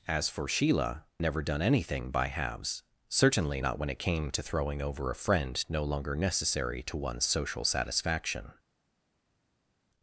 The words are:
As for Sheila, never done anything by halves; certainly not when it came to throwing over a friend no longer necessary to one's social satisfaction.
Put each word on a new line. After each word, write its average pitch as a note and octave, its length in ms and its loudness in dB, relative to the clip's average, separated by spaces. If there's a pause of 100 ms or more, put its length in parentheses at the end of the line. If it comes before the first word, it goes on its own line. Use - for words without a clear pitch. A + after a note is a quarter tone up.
As D#2 220 2
for D2 180 -4
Sheila, D#2 560 2 (180)
never D#2 200 2
done D2 200 0
anything E2 480 2
by C2 180 0
halves; B1+ 540 -4 (260)
certainly D2+ 540 4
not C2 180 0
when C#2+ 140 -2
it - 80 -6
came D#2 320 0
to - 100 -2
throwing D2 400 -2
over C#2 300 -2
a A#1 40 -4
friend C#2+ 540 0
no D#2 140 0
longer C#2+ 320 -2
necessary C#2+ 680 0
to - 140 -6
one's B1+ 280 -2
social - 380 -2
satisfaction. - 920 -2 (1500)